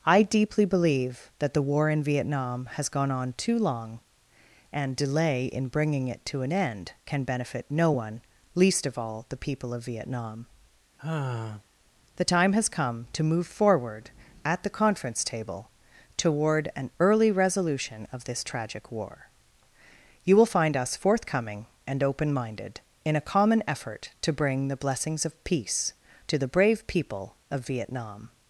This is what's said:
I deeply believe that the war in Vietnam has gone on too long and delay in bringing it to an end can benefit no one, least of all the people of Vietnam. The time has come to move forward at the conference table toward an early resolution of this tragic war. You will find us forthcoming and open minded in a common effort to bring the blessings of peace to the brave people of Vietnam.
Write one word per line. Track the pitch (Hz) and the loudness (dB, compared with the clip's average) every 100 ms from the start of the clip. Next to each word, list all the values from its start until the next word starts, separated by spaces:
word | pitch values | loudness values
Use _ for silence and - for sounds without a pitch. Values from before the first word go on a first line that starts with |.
I | - 190 | 6 6
deeply | 208 214 214 - | 6 2 2 2
believe | 202 185 170 135 127 123 - _ | 2 4 4 2 -2 -6 -20 _
that | 143 | 0
the | 151 | 0
war | 139 147 151 | 2 2 2
in | 151 | 2
Vietnam | 147 143 - 147 123 123 127 | 2 0 0 -2 -4 -6 -8
has | - 139 | -6 -4
gone | 139 139 | -2 0
on | 131 127 123 | -2 -4 -4
too | - 233 | -2 0
long | 202 117 113 113 _ _ _ _ _ _ _ | 0 -2 -8 -14 _ _ _ _ _ _ _
and | 147 139 | -6 -4
delay | 127 139 147 165 127 131 | -2 0 2 2 0 -2
in | - 131 | -4 -4
bringing | 151 151 143 127 | 0 0 0 -2
it | 110 | -6
to | - 139 | -8 -4
an | 131 | -2
end | 185 160 104 87 - | -2 -2 -4 -12 -16
can | - 143 | -6 -4
benefit | 131 127 123 117 - | -2 -4 -4 -8 -4
no | 151 165 | 2 2
one, | 135 110 113 _ _ _ 175 | 2 -4 -12 _ _ _ 2
least | 190 - 139 | 4 4 -4
of | 127 | -6
all | 113 110 117 | -6 -8 -10
the | 127 | -8
people | - 131 123 | -6 -6 -6
of | 120 | -8
Vietnam. | 117 113 - 127 113 110 117 _ _ _ _ _ 156 160 131 117 113 107 _ _ _ _ _ - | -8 -8 -6 -6 -6 -10 -16 _ _ _ _ _ -6 -4 -4 -4 -6 -10 _ _ _ _ _ -4
The | |
time | 180 175 190 | 2 4 6
has | 208 - | 4 0
come | - 131 117 120 | 0 -2 -2 -8
to | - | -2
move | 156 165 170 | 2 2 -2
forward | - 208 165 120 107 - - - - 151 | 2 6 6 2 -10 -16 -20 -20 -6 -2
at | 175 | -2
the | 202 | -4
conference | - 214 196 127 113 | 2 2 2 -4 -6
table | - 113 107 90 107 _ _ - _ - | -6 -6 -8 -10 -12 _ _ -20 _ 0
toward | 170 147 156 156 151 | 0 2 2 2 -2
an | - 131 _ | -6 -8 _
early | 185 214 220 | 4 6 6
resolution | 190 190 196 170 139 - 110 110 | 6 2 2 0 -2 -4 -10 -10
of | 127 | -10
this | - 120 | -8 -8
tragic | - 123 110 107 - | -6 -6 -6 -10 -10
war. | 113 98 - - _ _ _ _ _ - - - _ | -8 -8 -10 -20 _ _ _ _ _ -20 -20 -20 _
You | - 196 | 6 8
will | 226 | 8
find | 185 156 | 4 2
us | 143 123 - | 0 -2 0
forthcoming | 190 220 - 139 113 104 117 _ - | 2 2 0 -4 -4 -10 -14 _ -6
and | 135 | 0
open | 139 135 151 | 0 0 0
minded | 139 117 107 101 - _ _ | 0 -4 -10 -12 -14 _ _
in | 156 | 0
a | 151 | 0
common | - 196 214 226 - | 2 4 4 4 0
effort | - - 107 - _ | -6 -8 -12 -16 _
to | - | -4
bring | 147 147 135 139 | 0 0 0 -2
the | 139 | -2
blessings | 139 135 - 156 160 | -2 -2 -4 -4 -4
of | _ | _
peace | - 165 104 - - - _ - - | -2 -2 0 -4 -4 -8 _ -20 -4
to | 151 | -2
the | 131 | 2
brave | 180 208 220 - | 4 4 2 -2
people | 180 139 98 98 _ _ | -4 -2 -8 -8 _ _
of | 139 123 | -8 -4
Vietnam. | 127 - 127 110 104 110 _ | -6 -4 -8 -10 -12 -16 _